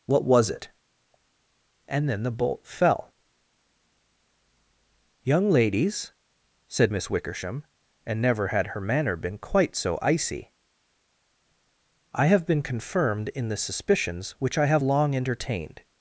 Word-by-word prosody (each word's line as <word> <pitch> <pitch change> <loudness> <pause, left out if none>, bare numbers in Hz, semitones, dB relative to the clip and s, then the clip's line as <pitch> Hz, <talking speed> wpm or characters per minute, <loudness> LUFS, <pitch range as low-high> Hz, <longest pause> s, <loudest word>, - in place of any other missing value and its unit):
What 140 +2 +3
was 125 -3 +6
it? - - -8 1.2
And 140 +1 -1
then 110 -4 -2
the 125 - -1
bolt 120 +1 -3
fell." - - +1 2.1
Young 175 +10 +3
ladies," 125 - +2 0.5
said - - +3
Miss - - -4
Wickersham, 140 +5 -5 0.4
and 110 -1 -3
never 115 -5 +2
had 95 - 0
her 105 0 -7
manner 120 - 0
been 90 +5 -7
quite - - +1
so - - -1
icy," - - 0 1.6
I 140 +4 +3
have 195 -2 +5
been 155 -4 +2
confirmed 115 - -2
in 125 -5 -5
the 105 - -3
suspicions 95 - -1
which 130 +3 -2
I 150 - +4
have 155 0 +3
long 140 +1 +2
entertained. 130 -2 -4
130 Hz, 125 wpm, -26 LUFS, 110-150 Hz, 2.1 s, was